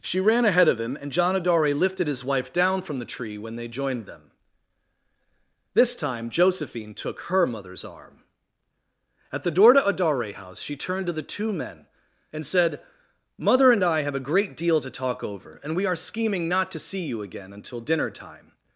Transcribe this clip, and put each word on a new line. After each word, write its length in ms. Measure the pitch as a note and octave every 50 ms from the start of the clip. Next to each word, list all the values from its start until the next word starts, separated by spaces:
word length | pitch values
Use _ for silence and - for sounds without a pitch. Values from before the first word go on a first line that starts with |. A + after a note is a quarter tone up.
She 180 | - - - F#3
ran 260 | F#3 G#3 A3+ A#3+ A#3+
ahead 220 | G#3+ E3 F3 F#3+
of 140 | D#3+ B2+ A2
him, 160 | A2+ A2+ C3+ -
and 120 | C#3+ C#3+
John 300 | B2+ E3+ F3 F3+ F#3+ F#3+
Adare 360 | E3 F3+ E3+ E3 D#3 D3 C#3+
lifted 300 | C#3+ F3 F#3 F#3 - F3
his 180 | D3 C#3+ B2 B2
wife 260 | C3 C3+ C3 B2+ -
down 300 | - E3+ F3+ F#3+ F#3+ F#3+
from 160 | F#3 - D3
the 80 | B2+ A#2+
tree 320 | - - - B2 A2 G#2
when 180 | G#2 G#2 A2+ A#2
they 120 | A#2 A#2
joined 400 | A#2+ A2+ B2+ C#3 C3+ C3 A#2+ G#2
them. 240 | F#2+ E2+ D#2 - _ _ _ _ _ _ _ _ _ _ _ _ _ _ _ _ _ _ _ _ _ _ _ _ _ _ _ _ _ _
This 220 | G#3 B3+ - -
time 340 | - D#3+ C#3 B2 A#2 A2+ A#2
Josephine 680 | - E3 F3 F#3+ F#3 - D3 A#2+ - A#2+ G#2+ G#2+ G#2+
took 260 | - - C3 G#2+ -
her 240 | - - F3+ F#3+ F3
mother's 400 | C3 A#2 G#2+ F#2 F#2 F#2 F2+ -
arm. 380 | G2 E2+ D#2 D2 C#2 C#2+ _ _ _ _ _ _ _ _ _ _ _ _ _ _ _ _ _ _ _ _ _ _ _
At 120 | - C#3 -
the 80 | F3+
door 220 | D3 E3 G3+ A#3 C4
to 80 | C#4
Adare 540 | - G3+ F#3 D#3+ F3+ D#3+ D3 B2+ A2+ G#2 F#2+
House 280 | - G2 F#2 G2 -
she 160 | - - D3
turned 300 | C#3 - - F#3 F#3+ F#3+
to 60 | E3+ E3
the 100 | D#3 C#3
two 280 | - - - G#3+ A3+
men, 340 | G3+ D#3+ B2 G#2+ F2 D#2 - _ _ _ _ _ _ _ _ _
and 120 | - D#3 D3+
said: 360 | - - F#3 F3 E3 D3+ - - _ _ _ _ _ _ _ _ _ _ -
"Mother 340 | D3 F#3+ B3 B3+ C4+ B3+
and 100 | A#3+ G#3
I 200 | F#3 F3 D#3+ D#3
have 120 | C#3+ C#3+ C3+
a 60 | C3+
great 340 | C3 C3 D#3 G3 G#3+ E3+ C3+
deal 240 | - E3+ E3+ E3 D#3
to 100 | B2+ C3
talk 320 | - - C3 B2+ A#2+ -
over, 360 | B2 G#2+ G2+ F#2+ - D#2 D#2 - -
and 100 | D3+ D#3+
we 120 | F3+ G3
are 100 | F#3+ F3+
scheming 500 | D#3+ - - - A3 A3+ G#3+ G3+ F3+ E3+
not 240 | E3 F3 F#3 F#3 -
to 60 | - D3
see 280 | - - - F#3+ F3
you 160 | D3 A#2+ G#2+
again 300 | G#2 G2 G2+ G2+ F#2+ F#2+
until 280 | G2+ G2+ G2 - B2+ A#2
dinner 300 | A#2 C3+ D#3+ D#3 C3+ A2+
time. 420 | - - G#2+ E2+ D#2 - - _ _ _ _ _ _